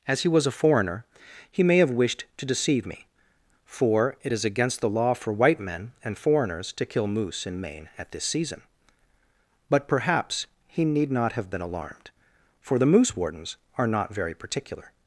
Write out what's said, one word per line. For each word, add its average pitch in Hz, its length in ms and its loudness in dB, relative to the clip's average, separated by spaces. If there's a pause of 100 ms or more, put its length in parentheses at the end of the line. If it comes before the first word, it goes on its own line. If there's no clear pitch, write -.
As 135 160 -2
he - 40 2
was 160 200 4
a 131 40 0
foreigner, 110 540 2 (440)
he - 140 0
may 175 140 6
have 165 140 6
wished 120 340 0 (120)
to - 80 -10
deceive 131 400 0
me, - 220 -12 (580)
for 113 580 2
it 127 100 -4
is 110 120 -2
against 120 360 -2
the 113 100 0
law 117 240 0
for - 180 -4
white 123 280 2
men 95 320 -8 (100)
and 104 160 -6
foreigners 113 560 0
to - 120 -4
kill 107 220 -2
moose 104 380 -4
in 92 140 -8
Maine 78 280 -12 (100)
at - 140 -12
this 80 120 -10
season. - 380 -6 (1080)
But 143 180 2
perhaps 139 580 -2 (200)
he - 180 -2
need 147 260 2
not 120 240 0
have 98 160 -6
been 92 120 -6
alarmed, 85 480 -10 (520)
for 127 160 0
the 123 80 4
moose 220 300 6
wardens 80 400 -6 (200)
are 123 120 0
not 110 260 -2
very 85 200 -4
particular. - 580 -10 (140)